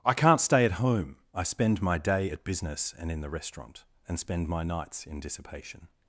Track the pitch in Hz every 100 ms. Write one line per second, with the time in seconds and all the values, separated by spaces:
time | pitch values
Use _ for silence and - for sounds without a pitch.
0 | 123 127 156 160 - 135 117 92 127 113
1 | 69 65 _ - 90 - 110 104 92 85
2 | 98 95 95 76 - 92 82 73 - -
3 | 82 80 73 78 - - 58 - _ _
4 | - 87 - 87 80 85 85 85 - -
5 | 80 76 73 - - 71 - - 82 _